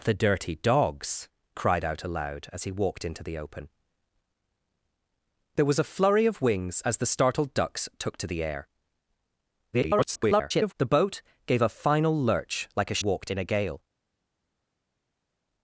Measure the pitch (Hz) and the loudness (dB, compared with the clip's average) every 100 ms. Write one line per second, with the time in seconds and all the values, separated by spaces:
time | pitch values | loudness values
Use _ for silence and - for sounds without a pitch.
0 | - 104 107 95 - 80 113 139 101 71 | 0 2 2 2 -2 -2 2 4 2 -2
1 | - - - _ _ - 107 87 82 80 | -10 -10 -12 _ _ -2 2 2 0 -4
2 | 87 85 73 73 - 90 101 95 95 - | -6 -4 -6 -8 -12 -10 -8 -2 -2 -2
3 | 85 80 85 80 76 - 71 _ _ _ | -8 -8 -8 -8 -8 -12 -16 _ _ _
4 | _ _ _ _ _ _ _ _ _ _ | _ _ _ _ _ _ _ _ _ _
5 | _ _ _ _ _ - 143 143 151 - | _ _ _ _ _ 0 2 2 0 2
6 | 190 208 226 208 127 98 90 - 123 113 | 4 6 4 2 2 2 -2 -4 -4 -2
7 | 123 - 131 127 143 - 85 - - _ | -4 2 2 2 -2 0 -2 -4 -12 _
8 | - - 85 85 80 71 - _ _ _ | -10 -8 -6 -4 -4 -6 -12 _ _ _
9 | _ _ _ _ _ _ _ 120 156 208 | _ _ _ _ _ _ _ -2 2 2
10 | - - 107 208 - 165 196 - 123 147 | 0 0 2 2 2 -2 -2 -2 2 2
11 | 196 - _ _ - 123 113 - 147 151 | 2 -4 _ _ -2 2 2 0 0 2
12 | 160 156 123 90 - - - - 101 107 | 2 2 2 0 -2 -8 -6 -4 -2 -2
13 | 104 90 - 95 90 104 98 69 _ _ | 0 -2 -4 -6 -2 -2 -2 -6 _ _
14 | _ _ _ _ _ _ _ _ _ _ | _ _ _ _ _ _ _ _ _ _
15 | _ _ _ _ _ _ | _ _ _ _ _ _